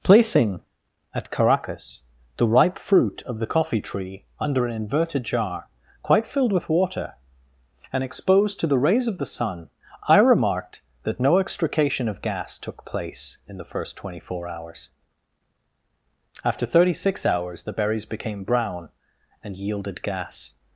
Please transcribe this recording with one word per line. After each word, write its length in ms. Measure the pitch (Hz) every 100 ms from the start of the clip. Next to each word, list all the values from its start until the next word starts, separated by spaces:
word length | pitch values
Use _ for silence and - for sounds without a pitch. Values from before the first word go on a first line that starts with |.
Placing, 580 | - 214 226 160 110 95 _ _ _ _ _
at 160 | 127 -
Caracas, 720 | - 113 135 - 87 - - _ _ _ -
the 100 | 117
ripe 320 | 117 175 -
fruit 420 | - 190 113 - -
of 100 | 110
the 80 |
coffee 360 | 110 160 156 113
tree 440 | - 101 92 95 _ _
under 260 | 147 131
an 100 | 120
inverted 480 | 113 107 143 165 -
jar, 420 | 120 120 101 87 - _ _ _
quite 240 | - 180
filled 260 | - 285 247
with 180 | 190 -
water, 440 | 160 190 - 76 - _ _ _ _ _ _ -
and 100 | 131
exposed 560 | 131 - - 190 208 -
to 80 | 156
the 120 | 135
rays 280 | 143 233 240
of 120 | 185
the 80 | 139
sun, 420 | - 113 87 82 _ _ - -
I 100 | 170
remarked 640 | 254 196 110 92 - - _ _
that 160 | - 110
no 180 | 127 180
extrication 720 | 190 - 156 - 147 - 117
of 140 | 98
gas 340 | 110 95 87 -
took 260 | - -
place 540 | - 101 85 - - - -
in 100 | 95
the 80 |
first 300 | 90 95 85
twenty 240 | - 98 87
four 280 | - 90 87
hours. 420 | 82 82 - - _ _ _ _ _ _ _ _ _ _ _ _ _ _ -
After 220 | 117 -
thirty 280 | 117 170 180
six 300 | 175 196 190
hours 400 | 110 90 90 90
the 80 | -
berries 340 | 101 104 113 107
became 360 | 110 113 101
brown, 460 | 98 120 110 87 85 _ _ _ _ _
and 120 | 104
yielded 460 | 92 101 104 98 92
gas. 540 | - 95 90 - - _ _